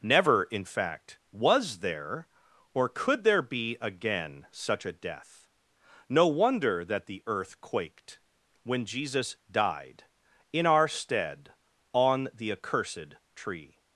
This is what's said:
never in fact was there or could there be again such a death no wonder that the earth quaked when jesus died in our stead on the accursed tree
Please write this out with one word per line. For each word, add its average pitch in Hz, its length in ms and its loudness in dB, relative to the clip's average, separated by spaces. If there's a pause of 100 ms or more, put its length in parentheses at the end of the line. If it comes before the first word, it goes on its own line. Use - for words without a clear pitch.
never 127 420 6
in 98 220 -4
fact - 540 -6 (120)
was 143 480 2
there 87 480 -6 (460)
or 127 160 0
could 254 340 -2
there 208 180 4
be 117 400 -6
again 90 680 -6
such - 340 -4
a 92 60 -4
death - 580 -12 (600)
no 160 180 6
wonder 156 580 2
that 98 200 -4
the 95 220 -12
earth 101 340 -6
quaked - 580 -8 (440)
when 123 220 -4
jesus 127 520 -6 (120)
died 80 560 -2 (460)
in 170 140 0
our 156 220 6
stead 80 640 -6 (420)
on 131 400 2
the 110 180 -8
accursed 92 640 -6 (200)
tree 82 420 -12 (180)